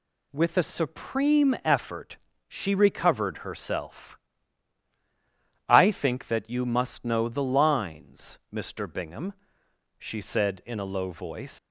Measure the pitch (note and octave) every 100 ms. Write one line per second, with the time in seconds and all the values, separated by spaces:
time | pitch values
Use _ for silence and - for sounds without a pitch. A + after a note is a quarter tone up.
0 | _ _ _ C#3 E3 - D#3+ - D#3 -
1 | - C4+ C#4+ D4+ C#4 B3 D#3 C#3 - E2+
2 | - - _ _ _ - F#3+ G3 G3+ -
3 | F3+ A2+ G2+ - G2 E2+ - F2 D2 -
4 | - - _ _ _ _ _ _ _ _
5 | _ _ _ _ _ _ - B2 - -
6 | C3 B2+ - A2+ G#2 B2 B2 A#2+ B2+ -
7 | A#2+ A#2 A#2 B2 C3+ C3+ D#3 C#3 F#2 D#2
8 | D2 - - - _ G#2+ - - G2 F#2
9 | D#2+ F2+ F#3 - _ _ _ _ _ _
10 | - A2 - A2+ G2+ F#2+ - A2+ G2 F#2+
11 | F#2+ F2 F2 D#2+ C#3 - _